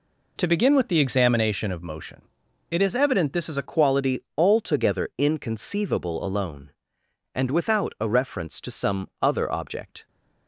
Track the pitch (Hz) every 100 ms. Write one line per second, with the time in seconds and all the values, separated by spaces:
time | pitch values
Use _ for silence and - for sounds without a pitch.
0 | _ _ _ - 165 165 247 285 - 165
1 | 135 131 123 120 110 101 101 87 82 78
2 | - - _ _ _ _ _ 170 190 220
3 | 285 220 147 175 - 135 - - 143 135
4 | 131 127 _ - 180 220 - 143 107 92
5 | 85 - 143 156 - 113 - 208 196 104
6 | 85 80 95 98 92 71 69 _ _ _
7 | _ _ _ - 127 151 165 220 143 -
8 | 113 120 135 - 82 - - - 117 98
9 | 95 _ 139 120 80 82 - - - -
10 | - _ _ _